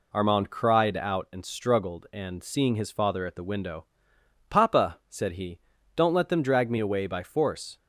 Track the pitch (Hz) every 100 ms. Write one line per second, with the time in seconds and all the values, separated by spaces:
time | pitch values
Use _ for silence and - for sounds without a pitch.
0 | _ 104 104 101 98 - 117 113 107 92
1 | 101 95 - 95 - - 123 117 92 85
2 | - 101 92 90 - 143 135 110 104 -
3 | 104 92 90 - 90 104 90 80 - _
4 | _ _ _ _ _ 202 220 143 95 -
5 | _ - 101 87 90 87 _ _ _ -
6 | 170 175 170 170 135 131 120 117 104 98
7 | 98 90 87 151 143 82 - -